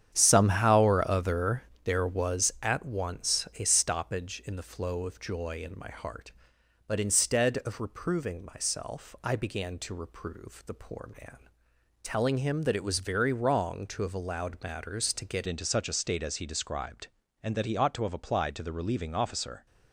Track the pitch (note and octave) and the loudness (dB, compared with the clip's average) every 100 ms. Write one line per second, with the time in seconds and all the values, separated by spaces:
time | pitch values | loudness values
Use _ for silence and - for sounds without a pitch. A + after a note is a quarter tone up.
0 | _ - - A2 G2+ F#2+ A2 G#2+ G#2+ F#2+ | _ 4 8 10 8 6 8 8 8 6
1 | F2+ F#2+ F2+ E2+ F2+ B2 - - - F#2 | 4 2 2 2 0 -2 -6 -6 0 2
2 | F2+ F#2 F2+ F2+ - - A2+ B2 C3+ G2 | 2 0 0 2 0 0 -2 -2 -2 -4
3 | F2+ F2+ - - - - G2+ - - E2+ | -4 -4 0 0 -2 -4 4 4 4 -2
4 | - F#2+ F2 - - F#2 - - F2+ F2 | -2 -4 -6 -10 -8 -8 -8 -6 -4 -2
5 | F2+ - - F2 E2+ E2 E2+ G2 - - | -4 -8 -6 -4 -4 -6 -8 -10 -12 -10
6 | - - - - - _ _ _ - G#2+ | -10 -10 -16 -20 -20 _ _ _ -2 0
7 | G2+ - - A#2+ B2 A#2+ - - G#2+ - | 4 2 4 4 4 2 -6 -6 -8 -4
8 | - F3 B2+ E2+ F#2+ - - - - - | -2 -2 -2 -8 -12 -4 -4 -2 -6 -10
9 | - - A#2+ A#2+ A2 G#2+ F2+ F2+ - F2 | -12 -8 -2 -2 -2 -2 -4 -6 -8 -8
10 | E2 - E2+ - - - - - - - | -8 -8 -10 -10 -16 -14 -14 -14 -10 -10
11 | - - - - - _ _ _ _ _ | -10 -14 -16 -18 -20 _ _ _ _ _
12 | - A2 B2 C3 C#3+ D3+ D3 G2+ G2+ F#2 | -4 2 2 2 0 0 0 0 0 -4
13 | - F#2+ B2+ A#2+ B2 C3+ F2 F#2 G2+ - | 0 2 2 2 2 2 0 -4 -8 -4
14 | F#2+ F#2 F2+ E2+ F2 E2+ F2 D#2+ E2 G#2 | -4 -2 -4 -4 -6 -6 -8 -8 -6 -4
15 | - - G2+ F#2 F2+ E2+ F#2 A2+ - - | -2 -4 -4 -4 -2 -4 0 0 0 -4
16 | - E2+ D2+ - D#2 - - D2 A#1+ - | 0 -2 -2 -4 -4 -6 -4 -4 -6 -10
17 | - _ _ _ A2 A2 A2 G#2+ C#3 - | -18 _ _ _ -4 -2 0 2 0 0
18 | G#2+ F2 - G#2+ D2+ D2 E2+ E2 F2+ A#2 | -4 -4 0 0 0 -4 -6 -4 -2 -2
19 | D#2+ E2+ A#2+ - - A#1 _ _ _ | -2 -2 -2 -4 -8 -10 _ _ _